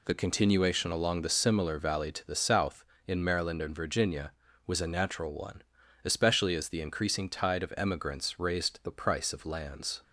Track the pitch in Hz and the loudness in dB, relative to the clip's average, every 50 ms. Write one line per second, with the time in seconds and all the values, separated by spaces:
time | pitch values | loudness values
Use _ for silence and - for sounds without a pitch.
0 | _ - 90 - - 90 - - 107 101 101 95 92 92 87 - - 87 82 82 | _ -2 0 0 0 0 2 4 4 4 6 6 4 4 2 0 -2 -2 -2 0
1 | 85 85 87 87 80 80 - - - 120 110 101 90 82 78 73 78 78 78 76 | 0 0 0 0 0 0 0 2 4 4 4 4 2 0 -2 -2 0 0 0 0
2 | 76 78 - - - - 73 - - - 113 101 78 69 - - - _ _ _ | -2 -4 -6 -10 -10 -6 -4 -2 2 4 4 4 4 2 -4 -10 -20 _ _ _
3 | _ - 92 90 87 90 87 87 85 85 82 80 78 78 78 85 80 78 - 117 | _ -4 -2 0 2 2 2 2 0 -2 -2 -2 -4 -4 -4 -6 -6 -2 2 2
4 | 110 98 82 71 73 73 _ _ _ _ _ _ _ - 113 98 87 80 85 92 | 2 2 2 -2 -6 -8 _ _ _ _ _ _ _ -4 -2 -2 0 0 0 0
5 | 98 92 - - 82 78 76 87 98 - - - - _ _ _ - - - _ | 0 0 -2 -6 -6 -6 -6 -6 -8 -10 -12 -16 -20 _ _ _ -20 -20 -20 _
6 | _ - - - - 113 113 - 104 92 87 80 76 - - 80 78 76 - - | _ -2 2 6 6 6 6 6 2 2 0 0 -2 -4 -4 -4 -4 -4 -4 -2
7 | 107 101 - - 95 92 - - - 92 92 90 90 - - - 98 98 92 73 | 0 0 0 -2 -4 -6 -2 0 0 2 2 0 -2 -4 -4 -2 0 0 0 -2
8 | - 73 69 67 - - - - 87 87 87 90 - - - - _ 85 - - | -4 -6 -6 -4 -6 -6 -4 -2 -2 -2 0 0 -2 -2 -4 -4 _ -10 -10 -2
9 | - 110 87 71 - - - 80 - 80 80 80 76 69 69 65 - - - - | 0 0 0 0 -2 -6 -6 -6 -6 -6 -6 -6 -6 -8 -10 -8 -8 -8 -8 -8
10 | _ _ | _ _